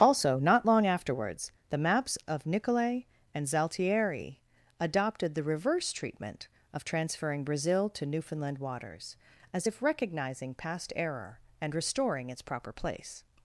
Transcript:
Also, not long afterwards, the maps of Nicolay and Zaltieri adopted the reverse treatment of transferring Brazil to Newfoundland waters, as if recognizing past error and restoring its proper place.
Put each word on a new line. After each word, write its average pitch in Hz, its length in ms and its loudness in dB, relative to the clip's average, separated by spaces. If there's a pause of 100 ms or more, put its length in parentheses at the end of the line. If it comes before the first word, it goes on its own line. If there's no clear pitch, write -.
Also, 165 380 6
not 180 260 6
long 220 220 6
afterwards, 127 640 -2 (180)
the 151 60 0
maps 180 400 2 (120)
of 156 180 -4
Nicolay 240 600 0 (260)
and 147 140 -2
Zaltieri 165 880 0 (400)
adopted 175 560 0
the 156 80 0
reverse 180 500 0
treatment - 540 -8 (260)
of 147 120 -8
transferring 160 580 -2
Brazil 160 480 2
to 151 160 -6
Newfoundland 147 540 -4
waters, 120 560 -10 (360)
as 180 140 -2
if - 180 -2
recognizing 156 720 -2
past 165 420 -8
error 123 440 -4 (220)
and 151 120 -2
restoring 160 540 0
its 127 140 -10
proper 120 320 -8
place. - 500 -8 (200)